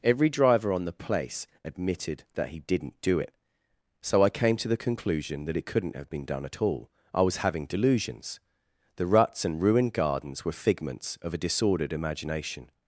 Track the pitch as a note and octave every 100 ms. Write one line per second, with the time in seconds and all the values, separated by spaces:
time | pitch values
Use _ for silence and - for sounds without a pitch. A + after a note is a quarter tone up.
0 | A#2 B2 D3+ C#3+ C3 A#2 G#2+ F#2 F2 -
1 | - F#2+ C2 - - _ D#2+ F2 F#2 E2+
2 | - D2+ _ - C2 D#2+ - F2+ C#2+ _
3 | F#2 F2 - _ _ _ _ _ _ _
4 | - G2+ G2 - A#2 A2+ A2+ A2+ - A#2
5 | G2+ D#2 - C#2+ D2 D#2+ - - F2 C#2
6 | C#2+ D2+ C#2 C2+ C#2 - G#2+ C2+ A1+ _
7 | _ - F#2 - F#2+ D#2+ D2 F2+ B2+ B2
8 | - A1+ - - _ _ _ _ _ -
9 | F2+ G#2+ A#2 - F2+ D#2+ G2 A#2 B2 -
10 | D2+ C#2+ C#2+ C#2 E2 - - F2+ D2 B1
11 | - - F2 E2 F2 - G#2+ F2 C#2+ D#2
12 | D#2+ D2+ D2+ D#2 D2+ - B1 _